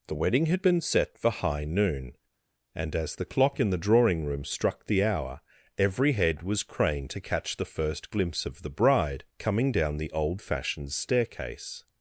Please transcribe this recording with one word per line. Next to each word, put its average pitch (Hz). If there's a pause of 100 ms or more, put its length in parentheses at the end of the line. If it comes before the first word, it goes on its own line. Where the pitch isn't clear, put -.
"The 78
wedding 95
had 180
been 180
set -
for 117
high 76
noon, 78 (580)
and 80
as 80
the 110
clock -
in 113
the 92
drawing 101
room 71
struck -
the 95
hour 73 (380)
every 101
head 82
was 101
craned 73
to 98
catch -
the 95
first -
glimpse 90
of -
the 76
bride 92 (140)
coming 117
down 76
the 78
old 78
fashioned 71
staircase. - (160)